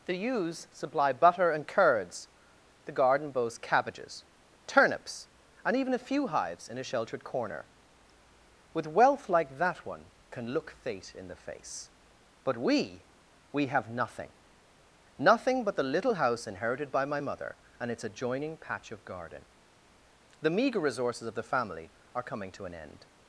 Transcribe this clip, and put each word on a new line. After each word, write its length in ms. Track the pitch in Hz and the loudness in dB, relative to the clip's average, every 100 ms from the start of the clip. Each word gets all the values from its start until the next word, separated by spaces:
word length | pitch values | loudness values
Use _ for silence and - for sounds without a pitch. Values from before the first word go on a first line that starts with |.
The 100 | - | -4
ewes 520 | 180 226 247 165 - - | -4 -2 -2 -2 -6 -14
supply 420 | - 156 156 143 | -10 -4 2 2
butter 380 | 123 170 175 175 | 8 8 8 2
and 160 | 151 143 | 2 0
curds; 600 | - 175 113 87 - - _ - - - - | 6 6 6 0 -10 -16 _ -20 -20 -20 -18
the 60 | - | -8
garden 400 | 151 131 139 151 | 4 4 4 2
boasts 280 | 131 117 - | -2 -2 -4
cabbages, 640 | - 139 120 92 - - - - _ - | 0 0 0 -10 -14 -16 -18 -20 _ -20
turnips 600 | - 269 226 107 - - - _ - - | 2 6 6 2 -8 -14 -14 _ -20 -4
and 140 | 170 254 | 0 0
even 160 | 262 | 0
a 140 | 247 - | -2 -2
few 180 | 277 | -2
hives 420 | 254 147 87 85 - | 0 0 -2 -8 -10
in 120 | 120 | -10
a 40 | |
sheltered 400 | 127 123 113 131 | -4 -4 -2 -8
corner. 440 | - 135 107 80 - - - - - - - - - - - | -6 -4 -4 -6 -12 -20 -20 -20 -20 -20 -20 -20 -20 -20 -6
With 140 | 165 156 | -6 0
wealth 420 | 160 254 285 - | 6 6 6 2
like 300 | 170 160 135 | 2 2 0
that 260 | 180 160 | -2 -2
one 200 | 104 80 78 - - | -10 -12 -14 -20 -14
can 240 | - 117 | -8 -4
look 160 | 147 - | -4 -6
fate 420 | - 131 98 - | -10 -8 -8 -12
in 120 | 95 92 | -16 -14
the 80 | |
face. 560 | 87 - - - - - - - - - - | -14 -14 -14 -14 -16 -16 -20 -20 -20 -20 -6
But 140 | - 117 | -4 -2
we, 460 | 147 285 120 87 - - - - _ | 2 2 0 -8 -20 -20 -20 -20 _
we 160 | 143 139 | -2 0
have 240 | 139 110 | 0 -2
nothing, 380 | 117 113 - 78 - - - - - - _ - - | -4 -4 -4 -14 -16 -20 -20 -20 -20 -20 _ -20 2
nothing 440 | 151 226 - 254 | 6 6 4 0
but 120 | 208 | 0
the 80 | 180 | -2
little 320 | 135 156 262 | 0 0 0
house 320 | 190 131 117 - | 2 0 0 -4
inherited 440 | 95 113 131 143 | -4 -4 -4 -2
by 140 | 135 | -2
my 160 | 139 147 | -2 -4
mother 380 | 139 90 - - - - | -4 -6 -10 -12 -20 -10
and 140 | 120 | -8
its 120 | 113 | -6
adjoining 520 | 110 98 123 131 151 160 | -8 -6 -4 -4 -6 -10
patch 360 | - 107 - | -8 -8 -8
of 120 | 110 | -16
garden. 400 | - 92 82 76 - - - _ _ - _ _ - - | -12 -12 -12 -16 -20 -20 -20 _ _ -20 _ _ -20 -4
The 100 | 156 | -2
meager 300 | 180 277 226 | 2 0 0
resources 480 | 147 120 120 120 113 | -2 0 -4 -4 -8
of 60 | |
the 100 | 110 | -8
family 460 | - 131 110 82 80 - - 123 | -2 -2 -2 -8 -12 -20 -10 -10
are 80 | |
coming 280 | - 123 95 | -8 -10 -10
to 120 | - | -10
an 100 | 95 | -12
end. 340 | 85 76 - - _ | -12 -16 -18 -20 _